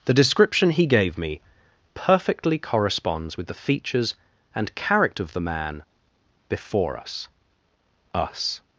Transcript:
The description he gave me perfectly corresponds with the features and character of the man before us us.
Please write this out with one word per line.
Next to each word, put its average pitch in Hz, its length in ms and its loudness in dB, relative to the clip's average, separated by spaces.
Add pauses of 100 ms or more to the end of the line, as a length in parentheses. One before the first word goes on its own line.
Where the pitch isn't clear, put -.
The 127 100 2
description - 560 4
he 165 160 2
gave 101 300 2
me 80 240 -6 (520)
perfectly 180 640 2
corresponds 90 800 -2
with 87 120 -8
the - 60 -10
features - 640 -2 (400)
and 107 180 -4
character 196 500 -2
of 80 100 -8
the 87 80 -4
man 78 420 -4 (640)
before 82 480 -2
us - 320 -12 (840)
us. - 480 -4 (160)